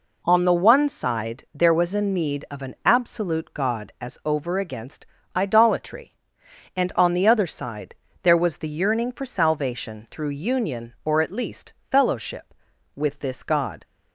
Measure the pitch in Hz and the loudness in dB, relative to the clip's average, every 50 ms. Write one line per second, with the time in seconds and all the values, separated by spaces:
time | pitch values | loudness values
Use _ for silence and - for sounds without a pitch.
0 | _ _ _ _ _ - 180 175 180 180 175 175 175 214 254 285 294 285 - - | _ _ _ _ _ 2 2 4 4 2 2 4 6 6 6 6 4 0 0 0
1 | - 131 120 113 107 113 120 135 _ _ _ 139 170 170 165 165 175 170 190 208 | 0 -2 -2 -2 -4 -6 -8 -10 _ _ _ 2 4 4 4 4 0 0 0 -2
2 | 208 202 190 180 160 147 143 143 - - 147 131 135 131 - _ _ 151 220 254 | -2 0 0 0 -2 -2 -2 -4 -6 -10 -10 -10 -8 -10 -10 _ _ 4 4 4
3 | 233 - - - 208 180 165 160 156 _ _ - 139 127 120 110 107 87 _ _ | 2 -4 -6 -6 -2 -2 -2 -4 -4 _ _ -2 -2 -2 -2 -4 -8 -12 _ _
4 | 131 123 - - _ 156 151 151 143 170 180 190 196 160 135 113 113 135 - - | -10 -10 -10 -6 _ -2 -2 -2 -2 -4 -4 -4 -4 -4 -6 -10 -8 -8 -10 -12
5 | - _ _ _ _ _ _ 180 196 196 220 220 233 226 185 - - - - 73 | -12 _ _ _ _ _ _ -4 -2 4 6 6 6 6 4 0 -4 -10 -12 -12
6 | - _ _ _ _ _ _ _ _ - - - - - _ 185 180 185 - - | -14 _ _ _ _ _ _ _ _ -20 -20 -20 -20 -10 _ -2 -2 0 2 2
7 | 180 175 175 180 190 214 240 220 190 165 - - 143 120 110 107 95 - - _ | 2 4 2 2 4 4 4 4 2 -2 -2 -4 -4 -6 -8 -10 -12 -12 -16 _
8 | _ _ _ _ - 180 170 165 175 175 - - - 151 151 156 185 208 220 226 | _ _ _ _ 4 4 4 6 4 0 0 -2 -6 -6 -4 -2 0 0 0 0
9 | 233 247 247 - 277 - - - 170 160 160 143 147 127 120 - - 117 110 107 | -2 -4 -4 -6 -8 -6 0 2 2 2 2 2 -2 -4 -4 -4 -8 -8 -10 -12
10 | 107 - - - 151 147 143 139 160 226 262 262 233 165 127 117 117 117 - _ | -14 -14 -8 -6 -4 -4 -4 -4 -2 -2 0 0 0 -2 -4 -6 -8 -12 -16 _
11 | _ 156 151 156 156 - 175 233 247 135 101 - - - _ _ _ _ - 277 | _ 0 0 0 0 0 -2 -6 -6 -4 -6 -8 -8 -10 _ _ _ _ 2 2
12 | 269 196 139 113 - - - - - _ - _ _ _ _ _ _ _ _ 139 | 4 4 0 -2 -4 -8 -8 -10 -14 _ -20 _ _ _ _ _ _ _ _ -2
13 | 147 143 - _ - 135 127 - - - 156 147 131 104 80 71 - _ _ _ | -2 -2 -2 _ -6 -4 -4 -4 -2 -2 0 0 0 -4 -8 -12 -18 _ _ _
14 | _ _ | _ _